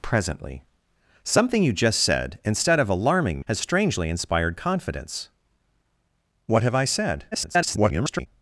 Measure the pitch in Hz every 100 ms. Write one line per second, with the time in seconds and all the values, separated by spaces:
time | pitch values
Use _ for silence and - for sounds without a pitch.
0 | - 113 92 - - 65 _ _ _ _
1 | _ _ - - 247 226 165 92 113 -
2 | - 67 64 - 107 107 - 160 107 90
3 | 120 180 139 71 - 110 - 180 208 98
4 | 80 85 - 85 85 85 175 185 - -
5 | - - - _ _ _ _ _ _ _
6 | _ _ _ _ - 113 120 127 135 -
7 | 208 73 - 220 - 175 165 - 104 78
8 | 135 - - _